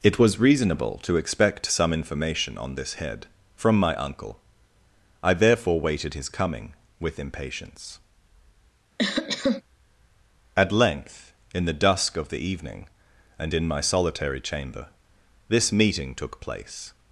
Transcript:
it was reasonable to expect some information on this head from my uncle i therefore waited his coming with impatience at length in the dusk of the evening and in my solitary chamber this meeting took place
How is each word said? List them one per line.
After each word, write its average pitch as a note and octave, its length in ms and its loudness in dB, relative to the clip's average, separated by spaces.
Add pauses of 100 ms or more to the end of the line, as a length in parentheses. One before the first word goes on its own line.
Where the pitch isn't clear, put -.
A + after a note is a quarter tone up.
it G2+ 140 6
was A2+ 220 6
reasonable G2+ 640 2
to F2+ 120 0
expect - 560 0
some E2 220 2
information D#2 640 -4
on C2 160 -8
this C2 220 -8
head B1 320 -10 (260)
from A2 260 4
my E2+ 180 2
uncle A#1 420 -10 (840)
i F2+ 140 4
therefore G2+ 440 4
waited D2+ 360 -2
his C#2 120 -8
coming D2 460 -6 (260)
with D#2+ 200 -4
impatience - 800 -12 (2500)
at F#2+ 140 4
length G2+ 600 0 (220)
in F2+ 120 0
the D#2 140 -2
dusk F#2+ 380 2
of D2+ 120 -6
the A#1 100 -6
evening D#2 480 -8 (500)
and D#2+ 160 -2
in D#2+ 160 2
my D2 140 -2
solitary D2+ 580 0
chamber C2+ 460 -8 (640)
this A2+ 220 2
meeting F#2 420 2
took - 260 -10
place - 540 -12 (180)